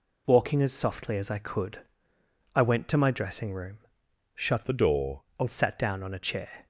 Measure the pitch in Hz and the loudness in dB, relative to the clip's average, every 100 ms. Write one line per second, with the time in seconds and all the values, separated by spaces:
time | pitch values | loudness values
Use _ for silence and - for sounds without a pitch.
0 | _ _ - 123 - 143 139 - 113 - | _ _ 4 4 6 0 0 0 -2 -2
1 | - 104 101 104 - - 95 - - _ | -6 -4 -4 -6 -4 -4 -4 -8 -20 _
2 | _ _ _ _ _ - 120 117 - 147 | _ _ _ _ _ 2 4 2 2 2
3 | 139 123 95 - 110 95 92 104 _ _ | 2 0 -4 -4 -6 -8 -10 -14 _ _
4 | _ _ _ - - 127 - 127 95 71 | _ _ _ -6 -2 0 -2 2 4 4
5 | 69 65 _ - - - 107 - 110 95 | -2 -8 _ -6 -4 0 0 0 -2 -2
6 | 95 95 - 98 - - | -6 -6 -4 -6 -8 -16